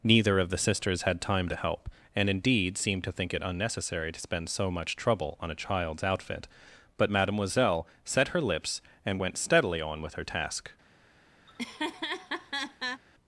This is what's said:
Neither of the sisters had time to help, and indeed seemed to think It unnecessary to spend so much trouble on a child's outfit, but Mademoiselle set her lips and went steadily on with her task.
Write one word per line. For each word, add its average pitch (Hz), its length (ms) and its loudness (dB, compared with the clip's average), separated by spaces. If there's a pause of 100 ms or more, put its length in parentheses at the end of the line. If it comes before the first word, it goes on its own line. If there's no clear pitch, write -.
Neither 107 360 8
of 90 100 2
the 87 80 0
sisters 95 460 0
had 87 180 0
time 92 280 0
to 82 60 -4
help, - 340 -4 (260)
and 101 140 2
indeed 98 480 2
seemed 95 260 -2
to 98 80 -4
think 90 220 -4
It 87 100 -4
unnecessary 87 680 -4
to - 80 -12
spend 85 300 -6
so 95 220 -2
much 85 240 -4
trouble 80 440 -2
on 82 120 -6
a 78 40 -6
child's 85 480 -4
outfit, - 440 -2 (500)
but 104 140 4
Mademoiselle 98 760 2 (200)
set - 240 2
her 175 120 -2
lips 92 400 -2 (240)
and 98 160 0
went 92 180 -2
steadily 98 440 2
on 78 200 -6
with 78 120 -8
her 78 100 -8
task. - 480 -6 (2500)